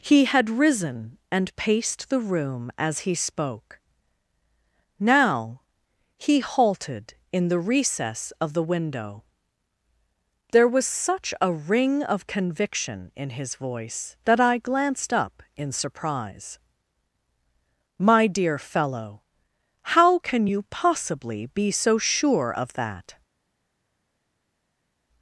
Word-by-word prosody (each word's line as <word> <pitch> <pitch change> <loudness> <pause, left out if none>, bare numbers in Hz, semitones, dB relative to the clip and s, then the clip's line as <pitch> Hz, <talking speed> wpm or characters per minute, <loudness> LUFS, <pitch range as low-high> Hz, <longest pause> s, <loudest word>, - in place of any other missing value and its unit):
He 285 -2 +7
had 255 -4 +3
risen 175 - 0
and 185 0 -1
paced 220 +1 -1
the 265 - +1
room 140 - -4
as 155 -1 -2
he 185 - -2
spoke. 145 -7 -5 1.2
Now 200 - +3 0.6
he 295 -2 +3
halted 180 - -1 0.2
in 180 -1 0
the 175 0 +1
recess 190 - -1
of 160 -2 -3
the 170 - 0
window. 135 -12 -5 1.3
There 235 +1 +8
was 260 0 +2
such 365 +2 -2
a 185 -1 +2
ring 235 - +1
of 200 -8 -3
conviction 175 - -4
in 140 0 -9
his 130 0 -7
voice 120 -4 -8
that 230 +2 +5
I 245 -1 +5
glanced 265 +2 -2
up 235 - -1 0.2
in 145 -2 -7
surprise. 140 - -6 1.4
"My 220 +3 +6
dear 175 -7 0
fellow, 120 - -4 0.7
how 350 +2 +8
can 240 -9 0
you 200 0 -1
possibly 135 - -2
be 200 +9 -2
so 225 +3 +3
sure 235 - +2
of 125 - -6
that?" 110 -8 -8
180 Hz, 110 wpm, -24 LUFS, -, 1.4 s, There